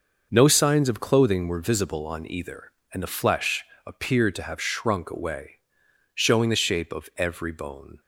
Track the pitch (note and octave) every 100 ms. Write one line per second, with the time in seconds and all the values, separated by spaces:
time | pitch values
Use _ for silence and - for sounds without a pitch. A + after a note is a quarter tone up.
0 | _ _ _ G#2+ C#3+ - D3 D3 C3 G#2+
1 | - C3+ B2+ F#2+ F2 F2 E2 A2 F2+ D#2
2 | D#2 D#2+ D#2+ F2+ D#2 C#2 - _ _ F#2
3 | F2 - A2+ E2+ - - - - - -
4 | - B2+ A2 F#2 E2 E2 - - A#2 G2
5 | E2 D#2+ E2 C#2+ C#2+ _ _ _ _ _
6 | _ - - A2+ A2+ A2 - F2+ D#2+ D#2+
7 | - - F2 E2 E2 D2+ D2 C#2 C#2+ D2+